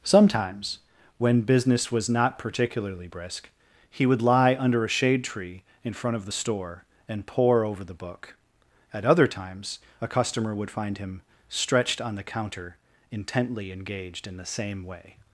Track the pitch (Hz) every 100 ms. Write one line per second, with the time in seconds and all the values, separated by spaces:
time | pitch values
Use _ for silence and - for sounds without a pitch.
0 | - 196 202 110 92 98 - - _ _
1 | _ _ 120 120 110 131 127 120 - 117
2 | 107 117 120 - 113 - 120 123 101 92
3 | 90 87 87 - - _ _ _ _ -
4 | 131 127 117 127 127 131 127 120 110 -
5 | 127 131 123 107 90 90 _ _ 120 104
6 | 123 117 98 - - 104 90 85 _ _
7 | - 107 - - 123 120 107 98 90 87
8 | 90 92 - - _ _ _ _ _ 107
9 | 117 170 131 - 92 95 101 - _ _
10 | 113 127 120 - 110 104 104 - 104 98
11 | 98 92 _ _ _ - - 127 123 -
12 | 120 104 - 117 107 95 87 - _ _
13 | _ 110 95 131 123 113 98 95 95 98
14 | 92 87 101 92 90 - 101 98 90 87
15 | 95 _ _